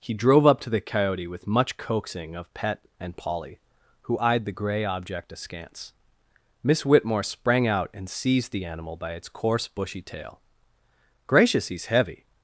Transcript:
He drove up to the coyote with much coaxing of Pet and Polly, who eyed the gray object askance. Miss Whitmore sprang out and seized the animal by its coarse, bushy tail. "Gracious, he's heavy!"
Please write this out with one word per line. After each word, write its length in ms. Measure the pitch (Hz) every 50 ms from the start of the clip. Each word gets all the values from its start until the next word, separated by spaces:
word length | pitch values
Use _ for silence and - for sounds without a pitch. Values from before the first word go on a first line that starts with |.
| -
He 120 | - 113
drove 320 | 98 110 127 135 151 147
up 120 | 151 131 -
to 100 | - 120
the 100 | 110 104
coyote 460 | - - - 107 101 98 95 90 87
with 180 | 87 87 90 -
much 320 | 104 107 120 131 - -
coaxing 580 | - - - 113 107 - - - 90 82 80 82
of 160 | 85 85 _ _
Pet 240 | - - 107 104 _ _ _ _ _
and 160 | 90 87 87
Polly, 440 | - - - 87 85 78 - 76 _ _ _ _ _ _ _ _ _
who 160 | _ - 120
eyed 280 | - 117 117 120 120 107
the 60 | 104
gray 360 | 92 - 104 104 104 107 107
object 440 | 101 92 92 92 - 95 87 - -
askance. 640 | - - - - 87 85 82 - _ - - - _ _ _ _ _ _ _ _ _ _ _ _ _ _ -
Miss 220 | 120 156 - -
Whitmore 360 | 139 143 139 - 113 110 104
sprang 460 | 98 - - _ _ 123 123 127 123
out 220 | 113 104 95 87 -
and 160 | - 101 98
seized 440 | 92 - - - 127 131 127 120 -
the 120 | - 98 90
animal 320 | 85 82 80 82 80 82
by 160 | 87 85 82
its 160 | 85 85 -
coarse, 400 | - _ - - 113 113 117 -
bushy 340 | - _ - 98 - - 95
tail. 380 | - - - 78 76 57 - _ _ _ _ _ _ _ _ _ _ _ _ _ _ _ _ _ _
"Gracious, 400 | - 131 156 233 240 - 117 -
he's 180 | - 90 85 -
heavy!" 380 | - 113 123 120 - - - _ _ _ _